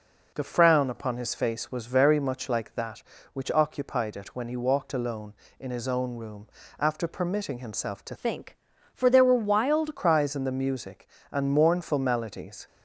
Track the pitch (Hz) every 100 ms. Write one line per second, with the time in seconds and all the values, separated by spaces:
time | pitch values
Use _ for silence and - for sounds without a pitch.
0 | _ _ _ - 139 - 170 156 135 -
1 | 135 120 120 - 120 113 - 123 117 127
2 | 143 151 135 131 - 117 110 - 113 107
3 | _ - - - - 156 151 - 139 127
4 | 110 101 98 123 120 123 123 139 - 131
5 | 120 110 107 - _ _ 131 123 120 127
6 | 127 120 113 104 107 - - - 151 -
7 | 170 - 175 202 202 123 123 104 117 101
8 | - 127 240 143 - _ _ _ _ _
9 | 254 254 254 247 208 202 262 311 311 -
10 | 175 160 147 139 135 131 135 131 95 98
11 | _ - _ 143 139 143 160 175 - 143
12 | 131 120 113 101 87 - - _